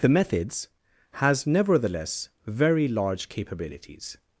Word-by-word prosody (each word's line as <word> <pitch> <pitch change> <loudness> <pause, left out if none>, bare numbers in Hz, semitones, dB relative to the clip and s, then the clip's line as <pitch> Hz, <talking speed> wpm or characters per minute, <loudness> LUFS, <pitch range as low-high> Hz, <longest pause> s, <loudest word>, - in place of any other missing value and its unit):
The 140 - +6
methods 135 - +1 0.5
has, 140 0 +2
nevertheless, 150 - +1 0.2
very 150 +7 +3
large 95 -5 -2
capabilities. 85 -8 -10
115 Hz, 95 wpm, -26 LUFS, 95-150 Hz, 0.5 s, The